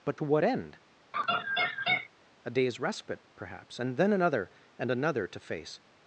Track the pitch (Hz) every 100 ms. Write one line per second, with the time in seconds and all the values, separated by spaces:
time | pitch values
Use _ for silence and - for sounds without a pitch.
0 | - 135 151 151 196 247 78 - _ _
1 | _ - - 679 807 784 719 659 740 719
2 | - _ - - 120 120 127 117 156 -
3 | - 90 _ - 95 92 - - 123 127
4 | 196 202 175 131 90 - - - 123 123
5 | 151 127 90 101 - 92 73 - _ _